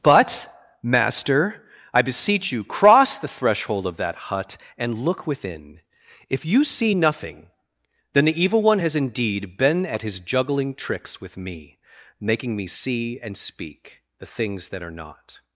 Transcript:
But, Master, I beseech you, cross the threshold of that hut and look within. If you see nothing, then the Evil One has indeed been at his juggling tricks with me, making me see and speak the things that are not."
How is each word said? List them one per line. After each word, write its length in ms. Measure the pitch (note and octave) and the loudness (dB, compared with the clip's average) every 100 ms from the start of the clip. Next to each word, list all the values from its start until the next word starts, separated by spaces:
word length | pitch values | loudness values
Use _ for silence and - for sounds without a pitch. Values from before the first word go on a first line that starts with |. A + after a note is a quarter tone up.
But, 440 | D3+ D#3 B3+ - - - _ _ | 8 6 6 -2 -8 -20 _ _
Master, 800 | A#2+ B2 A2 - - C#3 F#3+ - _ - - | 0 2 2 0 0 0 0 -4 _ -20 0
I 80 | B2 | 0
beseech 500 | B2 B2 - G3+ - | 2 0 2 0 -2
you, 120 | A#2+ | -4
cross 560 | G2+ - G#3 A#3+ C4+ - | -6 6 8 8 6 0
the 80 | C#3+ | -6
threshold 580 | - B2 G#2 - G2+ | 0 0 0 -2 -2
of 120 | F#2 E2+ | -2 -2
that 180 | F2+ | -6
hut 420 | - - G2 G2 - - - | -6 -6 -6 -6 -14 -18 -8
and 200 | A#2+ A2 | -6 -2
look 220 | C#3+ F3+ - | -2 -2 -4
within. 540 | C#3 F#2 D#2+ D2+ D2+ _ _ _ - _ | -6 -6 -10 -16 -20 _ _ _ -20 _
If 160 | C3 | -6
you 180 | D#3 A#3 | 2 2
see 320 | D4 - A3+ | 2 2 2
nothing, 540 | G3 D#3+ - E2 D#2 E2 _ _ _ _ _ _ | 2 2 0 -12 -14 -20 _ _ _ _ _ _
then 120 | C#3 D#3 | 2 2
the 160 | D#3+ | 2
Evil 200 | F3+ A3 | 0 2
One 180 | G#3+ G#3 | 4 2
has 180 | E3 | 2
indeed 600 | D3 C3+ A2+ A#2 G2+ F#2+ F#2 | 0 -2 -2 -2 -2 -6 0
been 300 | C3+ F3 F3+ | 2 2 -2
at 160 | A2+ | -6
his 160 | A2 F#2+ | -6 -8
juggling 560 | F2+ C3 C3 C#3 C3+ | -2 -2 0 -2 -4
tricks 460 | C3 - F#2 - - | -8 -8 -6 -8 -12
with 160 | F#2+ - | -12 -10
me, 420 | F#2 E2+ D2 _ _ - - _ | -10 -10 -16 _ _ -20 -20 _
making 340 | G#2 A#2 B2 | -4 -2 -2
me 120 | G#2 F#2+ | -6 -4
see 520 | - - A#2+ A#2 A#2+ | -2 -2 -4 -6 -8
and 160 | A2+ G2 | -8 -6
speak 640 | - - E2 - - - _ _ | -6 -8 -14 -14 -20 -20 _ _
the 80 | F#2 | -16
things 420 | - G#2+ G2 - | -6 -6 -4 -8
that 140 | F#2+ | -10
are 80 | E2+ | -10
not." 500 | E2 D#2 - - - _ | -12 -14 -16 -20 -20 _